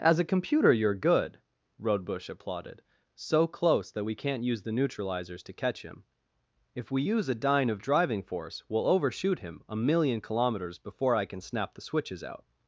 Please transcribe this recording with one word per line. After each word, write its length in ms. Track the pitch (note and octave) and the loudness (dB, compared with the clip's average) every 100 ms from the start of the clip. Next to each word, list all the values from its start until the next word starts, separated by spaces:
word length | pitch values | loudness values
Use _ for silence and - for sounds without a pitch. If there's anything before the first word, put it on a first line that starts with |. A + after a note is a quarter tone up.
"As 140 | E3 D#3+ | 4 4
a 80 | |
computer 480 | E3+ F#3 F3+ D4+ G3+ | 2 0 2 4 6
you're 220 | A#2 G#2+ | 6 4
good," 420 | G2 D3+ D3+ D#2+ - _ _ _ - | 2 2 2 0 -8 _ _ _ -4
Rodebush 500 | A2 G2+ F#2+ F#2 - | 0 0 -2 -8 -8
applauded. 540 | - - F2+ - - _ _ _ | -10 -8 -8 -10 -18 _ _ _
"So 320 | - - D#3 | -18 0 2
close 460 | E3 - F3 B2+ F#2 | 2 2 2 2 0
that 120 | G#2+ | -4
we 120 | G#2+ | -4
can't 280 | A2 C#3+ C3+ | -2 -4 -2
use 200 | B2 A2+ | -2 -2
the 80 | A2+ | -2
neutralizers 720 | A2+ C3+ - G2 F2+ F2+ F2 | 0 0 -2 -4 -4 -6 -12
to 100 | - | -14
catch 300 | - C3 - | -4 -4 -4
him. 220 | E2+ F#2+ _ _ _ _ _ _ _ | -12 -18 _ _ _ _ _ _ _
If 160 | C3 A2+ | -12 -4
we 140 | C3+ | -2
use 260 | D3 A3+ C#3+ | 0 0 0
a 80 | |
dyne 340 | A2+ C#3 C#3+ B2+ | 0 2 2 2
of 120 | G#2 | 0
driving 420 | C3+ D3+ E3+ G#2 | 0 2 2 -2
force 400 | - F2 D#2+ - _ | -2 -6 -6 -14 _
we'll 180 | A2 G#2+ | 0 2
overshoot 540 | F#3 C#3+ - G3 F#3 | 2 2 0 -2 -2
him 240 | G#2+ - - | -6 -12 -8
a 60 | |
million 460 | A2 A#2+ E3+ D3 A2+ | -2 2 2 2 0
kilometers 580 | - A2+ B2 G#2+ F2 F2 | -2 0 0 0 -6 -8
before 380 | G#2 - C3 A2+ | -14 -2 2 2
I 80 | |
can 160 | G2+ F#2+ | 0 -8
snap 340 | - A#2 G2 | -6 -4 -4
the 60 | - | -8
switches 420 | - D#3 - F2+ | -4 -4 -4 -10
out." 220 | C2+ - _ _ | -10 -12 _ _